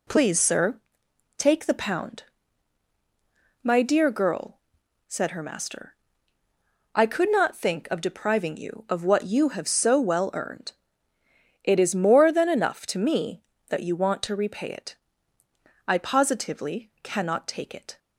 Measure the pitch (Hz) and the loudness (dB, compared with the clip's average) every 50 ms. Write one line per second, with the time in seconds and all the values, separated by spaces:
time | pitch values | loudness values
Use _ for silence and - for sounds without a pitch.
0 | _ _ - 320 277 202 170 - - - 170 170 165 208 269 - _ _ _ _ | _ _ 2 4 4 4 2 2 0 2 2 2 0 0 -2 -8 _ _ _ _
1 | _ _ _ _ _ _ _ - - 277 311 311 - - 285 - - 214 185 - | _ _ _ _ _ _ _ 2 2 2 2 2 0 -4 -2 -2 -2 -4 -4 -4
2 | - - - - - _ _ _ _ _ _ _ _ _ _ _ _ _ _ _ | -6 -10 -14 -18 -20 _ _ _ _ _ _ _ _ _ _ _ _ _ _ _
3 | _ _ _ _ _ _ _ _ _ _ _ _ _ 240 240 247 254 254 285 311 | _ _ _ _ _ _ _ _ _ _ _ _ _ 2 2 4 4 4 2 4
4 | 320 285 220 214 196 175 160 - - - _ _ _ _ _ _ _ _ _ _ | 4 2 2 2 0 0 0 -2 -8 -12 _ _ _ _ _ _ _ _ _ _
5 | _ _ - - 190 160 165 175 151 143 - - - - - - - - _ _ | _ _ -6 -4 -4 -4 -4 -8 -10 -10 -10 -10 -10 -10 -10 -14 -16 -20 _ _
6 | _ _ _ _ _ _ _ _ _ _ _ _ _ _ _ _ _ _ _ 208 | _ _ _ _ _ _ _ _ _ _ _ _ _ _ _ _ _ _ _ 2
7 | 226 220 - - 359 415 415 403 359 - - - - 202 170 156 - - - 165 | 2 2 2 0 2 2 4 2 2 0 -2 -2 -2 -2 -2 -2 -6 -6 -6 -4
8 | 170 180 - - - 208 220 214 175 156 156 - - - - - - - 185 170 | -4 -6 -8 -4 -2 -2 0 0 -2 -4 -8 -8 -12 -14 -14 -16 -6 -6 -6 -2
9 | 170 180 202 - - 180 202 269 311 277 214 185 156 - - - - 226 247 294 | 2 2 2 2 2 0 0 2 2 2 0 -4 -4 -2 -2 0 2 4 2 4
10 | 254 185 165 175 190 - - - - - - - - - _ _ _ _ _ _ | 2 0 0 0 -2 -4 -4 -8 -8 -8 -12 -14 -16 -18 _ _ _ _ _ _
11 | _ _ _ _ _ _ _ _ _ _ _ _ _ - 196 185 185 180 190 185 | _ _ _ _ _ _ _ _ _ _ _ _ _ 2 4 4 4 2 2 2
12 | 180 202 233 277 311 330 311 330 339 349 330 226 170 - - - - - - 185 | 4 6 8 8 8 6 4 2 0 2 2 0 0 -2 -4 -6 -12 -8 -4 -2
13 | 202 302 320 208 - - - - _ _ _ _ _ _ - - - 175 175 165 | 0 0 0 0 -2 -4 -10 -16 _ _ _ _ _ _ -6 -6 -4 -4 -2 -2
14 | 190 190 196 - - - 208 196 208 208 - - - - - - _ - - _ | 0 -2 -2 -4 -4 -6 -4 -4 -4 -6 -6 -10 -10 -10 -10 -12 _ -16 -20 _
15 | _ _ _ _ _ _ _ _ _ _ _ _ _ _ _ _ _ - 185 175 | _ _ _ _ _ _ _ _ _ _ _ _ _ _ _ _ _ -2 -2 -2
16 | - - - 269 277 269 262 - - - 151 - 135 147 160 233 226 _ _ _ | -2 0 2 2 2 2 0 -4 -4 -10 -8 -8 -8 -8 -8 -8 -12 _ _ _
17 | - - - 214 175 165 165 - _ - - - - _ - - _ - - _ | -16 -6 -4 -4 -2 -2 -4 -4 _ -10 -10 -10 -12 _ -14 -18 _ -20 -20 _
18 | _ _ _ | _ _ _